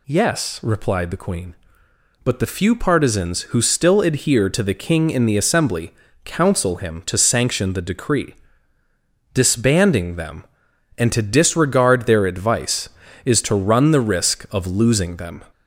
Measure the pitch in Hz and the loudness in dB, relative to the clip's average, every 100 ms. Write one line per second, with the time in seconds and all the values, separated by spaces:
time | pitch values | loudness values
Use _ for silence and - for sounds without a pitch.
0 | - 156 226 - - - 117 107 - 95 | -2 0 0 -2 -8 -6 -4 -2 -2 -2
1 | 87 95 - 87 90 - _ _ _ _ | -4 -6 -6 -8 -10 -18 _ _ _ _
2 | _ _ - 123 117 - 202 233 - 170 | _ _ -4 -2 -4 0 0 2 2 2
3 | 139 107 87 87 - 120 113 - 165 202 | 2 0 -4 -6 -4 -2 0 2 2 4
4 | 175 147 - 127 98 - 101 92 - 160 | 2 -2 0 2 2 -2 -4 -4 -2 0
5 | 160 131 117 104 - 170 143 85 82 _ | 0 0 0 0 0 0 0 -2 -8 _
6 | _ _ - - 180 196 95 87 85 82 | _ _ -14 0 0 2 -2 -4 -8 -10
7 | - - - 123 120 - 95 92 87 90 | -6 0 2 2 0 -2 -4 -4 -6 -8
8 | - 143 76 - _ _ _ _ _ _ | -4 -4 -4 -16 _ _ _ _ _ _
9 | _ _ _ - 127 120 123 160 202 127 | _ _ _ 0 0 2 2 4 4 2
10 | 87 85 78 76 - _ _ _ _ - | -2 -8 -10 -14 -20 _ _ _ _ -2
11 | 117 117 104 123 165 170 147 127 123 123 | 0 0 2 2 2 2 0 2 4 2
12 | 117 110 95 90 104 101 65 - - - | 4 4 2 -2 -2 -2 -4 -6 -8 -20
13 | - - - 113 - 104 95 117 147 151 | -20 -8 0 0 2 0 2 4 4 4
14 | 110 90 - - - 101 90 95 117 107 | 2 0 -2 -4 -6 -6 -4 2 2 2
15 | 87 87 85 - - _ | -2 -8 -12 -14 -20 _